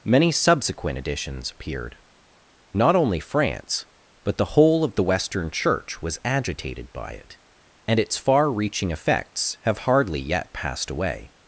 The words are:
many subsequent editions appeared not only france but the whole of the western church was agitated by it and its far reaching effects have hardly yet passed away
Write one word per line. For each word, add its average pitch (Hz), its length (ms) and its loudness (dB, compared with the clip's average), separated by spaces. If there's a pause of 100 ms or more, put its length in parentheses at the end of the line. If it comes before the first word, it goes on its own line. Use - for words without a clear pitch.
many 139 280 4
subsequent 131 640 0
editions 67 540 -6
appeared 64 480 -10 (760)
not 131 240 4
only 113 240 2
france - 640 -4 (380)
but 104 140 -2
the 101 80 2 (100)
whole 160 280 6
of 117 120 -4
the 101 80 2
western 92 460 0
church - 520 -4
was 82 220 -6
agitated 76 680 -4
by 55 200 -10
it - 260 -18 (480)
and 113 140 4
its - 160 -2
far 143 340 4
reaching 104 420 -2
effects - 680 -2
have 110 180 0
hardly 123 400 2
yet 76 340 -4
passed - 380 -6
away 67 420 -4 (140)